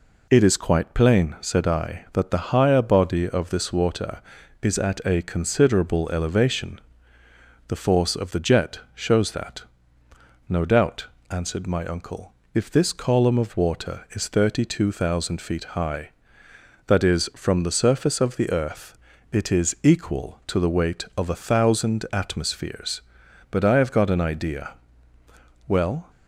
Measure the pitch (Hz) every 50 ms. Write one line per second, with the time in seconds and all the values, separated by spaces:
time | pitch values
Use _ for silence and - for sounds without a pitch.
0 | _ _ _ _ _ _ 127 123 107 95 - - - - - 82 - _ _ -
1 | 120 123 120 98 85 76 73 - - - - 90 82 87 82 80 80 80 80 85
2 | - - - 101 90 - - 85 - - - 123 135 143 139 131 120 110 104 95
3 | 92 87 92 87 87 87 - 90 85 - - 85 - - - 87 87 87 82 -
4 | 87 76 - - _ - - - - _ - _ - 107 95 - 104 98 92 -
5 | - 95 90 87 85 - - 87 82 - - - 143 139 120 95 87 82 87 82
6 | 80 - 82 82 80 80 85 104 120 131 - - - 87 85 - - _ _ _
7 | _ _ _ _ _ _ _ _ - _ _ _ _ - 90 - - 107 95 87
8 | 87 - - - 98 92 - 87 82 - 127 113 78 - - - - _ _ -
9 | - - 117 113 104 - - - - - - - - _ _ _ _ _ _ _
10 | _ _ - _ - _ _ _ _ - 92 87 82 82 113 120 101 - - -
11 | - - _ _ _ _ 95 90 87 - - 92 92 87 90 85 85 85 85 85
12 | - - 92 92 98 - _ _ _ _ _ 113 107 - - 151 175 - - -
13 | - - 123 123 123 123 123 120 117 104 - - 87 85 80 - - 87 85 -
14 | - _ - - - - - 104 104 107 - - 117 - - - 107 101 98 -
15 | 92 85 85 85 82 - 87 82 - - 85 80 - - - 90 85 78 73 73
16 | 76 - _ _ _ _ _ _ - - - - _ _ _ _ _ - 101 92
17 | 98 90 90 85 - - _ - - 98 95 90 85 85 - - - 117 135 -
18 | - 151 - - 131 123 - - 117 - 90 85 76 76 - - - - - _
19 | _ - - _ _ _ - 107 - - 98 87 87 - - _ - 139 170 170
20 | - - 73 65 - - - _ _ - - 98 87 85 85 90 85 85 85 -
21 | - - _ - 90 87 85 - - - 117 113 113 117 113 - - 113 110 110
22 | - - - 98 92 - - - 76 - - - - 80 - - - - - -
23 | _ _ _ - - - - - - _ - 98 95 101 120 139 135 123 - 113
24 | 104 98 92 87 85 80 78 78 85 80 71 69 73 - - _ _ _ _ _
25 | _ _ _ _ _ _ - - _ _ _ _ _ - 101 92 85 87 120 165
26 | 175 - _ _ _